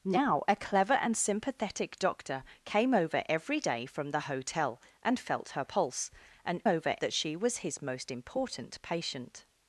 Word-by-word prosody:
Now 205 +7 +4
a 200 - +7
clever 200 +5 +4
and 230 -3 +2
sympathetic 215 -2 0
doctor 140 -7 -1 0.2
came 230 +4 +4
over 165 -7 +3
every 160 - +1
day 120 - 0
from 145 +2 -6
the 150 0 0
hotel 135 -2 -2 0.2
and 230 +3 +3
felt - - -3
her - - -3
pulse, - - 0 0.4
and 175 0 -2
over 165 -6 +3
that - - 0
she 155 -1 +1
was 240 +6 +1
his 160 -6 -5
most 130 -2 -5
important 240 - -5
patient. 160 -7 -5
175 Hz, 160 wpm, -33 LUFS, 145-220 Hz, 0.4 s, a